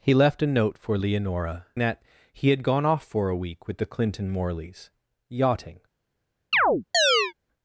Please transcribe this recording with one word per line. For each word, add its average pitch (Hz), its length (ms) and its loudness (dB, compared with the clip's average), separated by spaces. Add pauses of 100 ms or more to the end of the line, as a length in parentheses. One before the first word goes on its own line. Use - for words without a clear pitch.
He 135 120 4
left 139 260 4
a 151 60 0
note 117 320 0
for 107 180 -2
Leonora 92 720 -2 (100)
that 117 260 -2 (300)
he 135 160 0
had 135 140 2
gone 135 200 0
off 151 180 0
for 101 280 -4
a 90 60 -2
week 87 300 -8
with 104 120 -8
the 107 80 -4
Clinton 104 440 -4
Morleys, 87 600 -6 (400)
yachting. 123 500 -2 (1900)